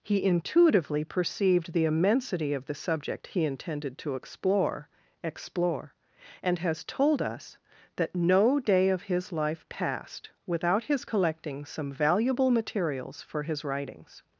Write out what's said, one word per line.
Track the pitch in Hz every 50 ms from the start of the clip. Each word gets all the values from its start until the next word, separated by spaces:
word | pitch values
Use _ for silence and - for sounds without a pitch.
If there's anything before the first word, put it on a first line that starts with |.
| _
He | - 208 202 -
intuitively | 196 175 170 - - - 339 349 320 254 185 156 - 151 151 156
perceived | _ - 185 175 - - - 208 190 180 175 160 - 156
the | 170 160
immensity | 156 156 160 175 196 226 269 247 - 196 160 156 143 143
of | 135 131
the | - 143
subject | - - - 160 151 - - 107 - - - -
he | 185 160
intended | 147 135 - - 175 156 147 151 135 135 -
to | - 151 131
explore | 131 - - - - - 190 196 202 170 123 - - 151 _ _ _ _ _ _ _
explore, | - 165 - - - - _ 180 175 175 156 123 147 143 _ _ _ _ _ _ - - - -
and | - 180 180 170
has | 165 175 160 - -
told | - - - 269 302 311 233
us | 156 110 113 127 - - - _ _ _ - - - _ _
that | - 165 - -
no | 180 170 170 185 190 208 247 285 294
day | 254 214 190 185 190 190
of | 190 180 - -
his | 180 180 180 -
life | 170 160 151 151 165 - _ _
passed | - - 190 147 131 - - - - - - - _ _ _
without | - 170 165 - 170 185 226 -
his | - 294 254
collecting | - - - 202 180 165 160 _ - 151 135 143 147
some | - - - 147 139 135
valuable | 131 151 147 170 208 233 254 262 254 262 262
materials | 247 233 226 - - 202 180 156 139 131 127 143 147 -
for | - - - 151 143
his | 156 156 147 -
writings. | 143 135 139 143 - - - - - - - _ _ _